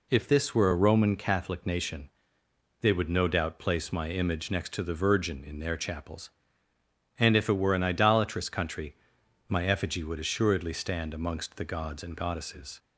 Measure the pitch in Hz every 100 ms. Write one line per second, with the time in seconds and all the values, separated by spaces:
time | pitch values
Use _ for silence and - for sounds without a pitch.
0 | _ 120 - 143 - 113 95 87 104 110
1 | 104 101 - 95 - 87 - 87 - 80
2 | 73 _ _ _ _ _ _ _ 110 87
3 | 82 90 90 85 80 - - 85 - 85
4 | 80 92 90 80 - 90 - - 85 82
5 | 98 101 85 71 67 73 80 80 - 76
6 | - - - _ _ _ _ _ _ _
7 | _ - 117 110 104 98 95 92 90 87
8 | 107 113 107 - - - 85 - 76 _
9 | _ _ _ _ _ 92 90 98 92 92
10 | 78 80 - - 110 92 85 - - 87
11 | 80 78 82 80 - - 82 82 78 76
12 | 90 80 87 82 - - 65 - _